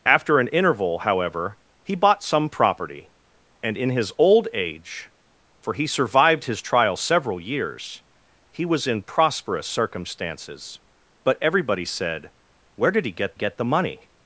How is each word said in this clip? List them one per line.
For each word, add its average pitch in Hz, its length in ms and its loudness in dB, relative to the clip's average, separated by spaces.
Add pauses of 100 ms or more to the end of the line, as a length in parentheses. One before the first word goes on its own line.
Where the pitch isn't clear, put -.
"After 147 340 6
an 120 80 2
interval, 113 520 2
however, 90 580 -2 (260)
he 196 120 -4
bought 202 280 4
some 151 260 0
property; 87 600 0 (500)
and 110 160 -4
in 127 140 0
his 117 260 -2
old 196 340 6
age 85 580 -8 (520)
for 110 140 -6
he 139 100 -4
survived 143 600 2
his 113 140 -4
trial 110 380 2
several 135 420 0
years 90 640 -8 (500)
he 165 140 -6
was 160 220 -2
in 110 160 -2
prosperous 120 640 0
circumstances. 85 1120 -6 (440)
But 131 160 0
everybody 139 460 0
said, 80 460 -6 (420)
'Where 120 160 0
did 196 160 -2
he 110 60 -4
get 98 260 -6
get - 240 -6
the 120 60 -4
money?' 127 480 -2 (140)